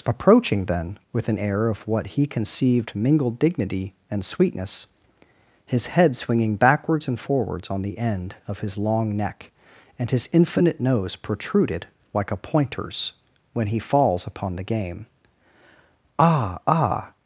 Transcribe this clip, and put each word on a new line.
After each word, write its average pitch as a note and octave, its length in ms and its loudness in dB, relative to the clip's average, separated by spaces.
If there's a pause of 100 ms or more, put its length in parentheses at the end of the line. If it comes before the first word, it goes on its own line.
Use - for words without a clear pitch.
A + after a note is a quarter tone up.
Approaching, A#2+ 600 4
then, F2 320 -4 (160)
with A#2 160 -2
an A2 80 0
air G2+ 300 0
of A2 200 -4
what A2 200 -2
he C#3+ 180 0
conceived B2 720 0
mingled B2 420 2
dignity G2+ 560 -2 (160)
and G#2 160 -4
sweetness, - 640 -2 (800)
his - 220 0
head E3 280 4
swinging A2+ 400 0
backwards D3 520 2
and B2 120 -2
forwards F#2 500 -2
on G2 120 -2
the G2 160 -6
end G2 380 -4 (120)
of G#2 140 -6
his G#2 160 -6
long A2 380 0
neck, - 360 -4 (480)
and A#2+ 100 -2
his B2+ 240 0
infinite E3+ 460 4
nose A#2+ 360 0
protruded G#2+ 680 -2 (280)
like G2+ 180 -2
a G2+ 60 -2
pointer's - 760 -4 (400)
when A2+ 140 -2
he A2 120 -2
falls B2 460 2
upon G2 300 -6
the F#2 80 -6
game F#2+ 420 -6 (1120)
"Ah, C#3 480 2
ah! - 460 0 (140)